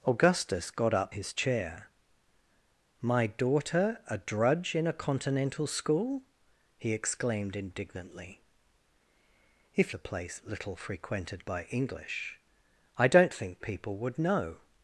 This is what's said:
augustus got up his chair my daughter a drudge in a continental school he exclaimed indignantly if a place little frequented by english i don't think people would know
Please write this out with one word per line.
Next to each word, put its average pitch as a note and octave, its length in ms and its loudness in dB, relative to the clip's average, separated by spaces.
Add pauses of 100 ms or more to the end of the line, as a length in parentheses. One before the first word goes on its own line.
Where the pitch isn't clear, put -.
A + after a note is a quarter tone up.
augustus C3 640 2
got A2+ 240 2
up G2 200 0
his - 240 -8
chair F#2 560 -4 (1120)
my A#2+ 240 4
daughter D3+ 840 0
a G#2+ 120 -4
drudge B2 560 2
in D#3+ 100 2
a E3 80 0
continental C3+ 720 0
school A#3 560 0 (560)
he A2+ 160 -2
exclaimed G#2+ 640 -2
indignantly F#2+ 880 -10 (1300)
if - 200 2
a G2 80 -12
place F2+ 420 -8
little G2 300 -8
frequented F#2+ 720 -6
by F2 220 -4
english - 760 -6 (560)
i A#2+ 100 6
don't F3+ 260 8
think F2+ 280 -8
people G2+ 380 -6
would B2 200 -4
know D#3+ 400 0 (240)